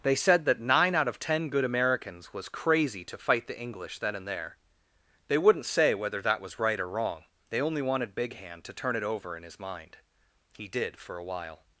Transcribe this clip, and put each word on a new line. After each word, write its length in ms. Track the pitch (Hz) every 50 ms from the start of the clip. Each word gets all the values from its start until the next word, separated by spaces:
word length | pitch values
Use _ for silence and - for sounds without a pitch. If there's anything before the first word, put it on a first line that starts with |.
| -
They 120 | 139 139
said 300 | - - 190 180 175 151
that 140 | 143 127 101
nine 360 | 117 123 131 151 175 185 180
out 120 | 160 143
of 120 | 127 110 -
ten 300 | - - 156 160 165 147
good 140 | 131 139 131
Americans 720 | 123 123 123 127 127 127 120 - 104 90 87 87 - -
was 160 | 98 92 -
crazy 540 | - - - 160 160 160 156 131 104 92 85
to 120 | - -
fight 300 | - - - 127 120 -
the 120 | - - -
English 400 | 120 120 110 95 90 80 - -
then 160 | 113 107 104
and 120 | 98 95
there. 300 | 98 98 87 80 85 - _ _ _ _ _ _ _ _ _ _ _ _ _ _
They 100 | - 139
wouldn't 300 | 151 175 208 202 165 120
say 260 | - - 170 156 139 110
whether 280 | 98 107 104 101 101 95
that 180 | 113 107 -
was 180 | 95 92 - -
right 200 | 110 110 110 98
or 100 | 92 90
wrong; 360 | 92 110 113 98 85 80 - _ _ _ _ _
they 100 | 113 120
only 220 | 139 160 160 147 135
wanted 320 | 131 131 131 123 104 95
Big 180 | - 120 120 -
Hand 300 | - 95 87 85 85 82
to 100 | - 95
turn 220 | - - 127 120
it 80 | 113 107
over 340 | 107 110 101 - 90 85
in 60 | 82 85
his 160 | 85 - -
mind. 380 | 98 95 92 85 78 78 - - _ _ _ _ _ _ _ _ _ _ _
He 120 | - 110
did 300 | 95 - 123 110 87 -
for 200 | - - - 92
a 60 | 87 87
while. 420 | 90 92 90 85 82 80 - _ _ _ _